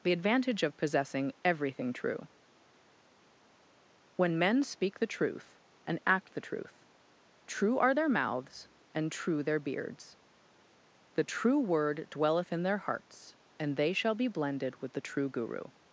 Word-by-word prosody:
The 180 Hz, -, +4 dB
advantage 215 Hz, +4 st, +3 dB
of 150 Hz, -2 st, +1 dB
possessing 140 Hz, -3 st, 0 dB
everything 140 Hz, -7 st, +1 dB
true: -, -, -4 dB, 1.9 s
When 175 Hz, -2 st, +3 dB
men 210 Hz, +11 st, +5 dB
speak 200 Hz, -7 st, -3 dB
the 230 Hz, -, 0 dB
truth -, -, -3 dB, 0.3 s
and -, -, -2 dB
act 190 Hz, +2 st, +4 dB
the -, -, -7 dB
truth, -, -, -10 dB, 0.6 s
true 215 Hz, +6 st, +2 dB
are 255 Hz, +2 st, +6 dB
their 305 Hz, +3 st, +3 dB
mouths 130 Hz, -, -1 dB, 0.2 s
and 155 Hz, 0 st, -1 dB
true 155 Hz, -4 st, -1 dB
their 155 Hz, 0 st, +1 dB
beards. 450 Hz, -, -7 dB, 1.0 s
The -, -, +2 dB
true 255 Hz, +6 st, +3 dB
Word 160 Hz, -, +1 dB
dwelleth 160 Hz, +4 st, +1 dB
in 170 Hz, +1 st, -1 dB
their 195 Hz, +3 st, +2 dB
hearts, 195 Hz, -, -7 dB, 0.2 s
and 145 Hz, -2 st, -1 dB
they 150 Hz, +3 st, +3 dB
shall 220 Hz, +4 st, +2 dB
be 250 Hz, +3 st, +1 dB
blended 140 Hz, -, -3 dB
with 130 Hz, -2 st, -8 dB
the 140 Hz, -, -4 dB
True 140 Hz, -1 st, -2 dB
Guru. 120 Hz, -4 st, -6 dB
165 Hz, 145 wpm, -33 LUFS, 145-210 Hz, 1.9 s, are